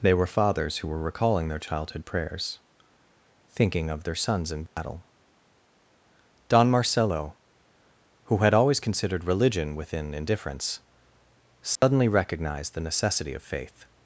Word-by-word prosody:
They 95 -2 +6
were 90 0 +2
fathers 105 +2 +1
who - - -7
were 80 0 -5
recalling 90 +2 0
their 75 0 -5
childhood 75 0 -7
prayers, - - -4 0.9
thinking 80 -3 +1
of 75 0 -7
their 85 -1 -5
sons 80 -1 -1
in 75 0 -7
battle. 80 +1 -10 1.5
Don 120 +1 +7
Marcelo, 110 -11 +2 0.9
who - - +2
had 105 0 +5
always 130 +6 +6
considered 100 -5 -2
religion 90 -5 +1
within 75 -1 -7
indifference, 75 -3 -3 0.8
suddenly 130 -2 +4
recognized 80 -7 -1
the 80 - -6
necessity 80 0 0
of - - -11
faith. - - -9
85 Hz, 130 wpm, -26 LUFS, 80-110 Hz, 1.5 s, Don